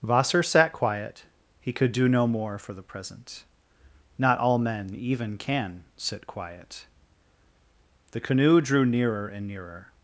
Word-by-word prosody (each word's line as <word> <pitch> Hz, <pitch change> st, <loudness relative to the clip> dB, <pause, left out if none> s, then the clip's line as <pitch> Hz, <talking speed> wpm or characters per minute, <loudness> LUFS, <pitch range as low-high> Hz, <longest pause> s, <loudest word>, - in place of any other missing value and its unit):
Wasser 125 Hz, +8 st, +2 dB
sat 160 Hz, -1 st, +5 dB
quiet; 105 Hz, -3 st, -4 dB, 0.4 s
he 125 Hz, -, -6 dB
could 130 Hz, 0 st, 0 dB
do 125 Hz, +1 st, +2 dB
no 125 Hz, -1 st, +3 dB
more 110 Hz, -3 st, -3 dB
for 105 Hz, -, -13 dB
the 95 Hz, -, -16 dB
present 95 Hz, 0 st, -14 dB, 0.8 s
not 130 Hz, -1 st, +4 dB
all 120 Hz, 0 st, +2 dB
men 105 Hz, -4 st, -4 dB
even 120 Hz, -4 st, -5 dB
can 105 Hz, -9 st, -4 dB, 0.2 s
sit -, -, -6 dB
quiet. 85 Hz, +1 st, -13 dB, 1.3 s
The 115 Hz, -, -7 dB
canoe 145 Hz, +7 st, +5 dB
drew 140 Hz, -2 st, +2 dB
nearer 120 Hz, -4 st, 0 dB
and 100 Hz, 0 st, -11 dB
nearer. 90 Hz, -2 st, -14 dB
120 Hz, 145 wpm, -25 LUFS, 100-130 Hz, 1.3 s, sat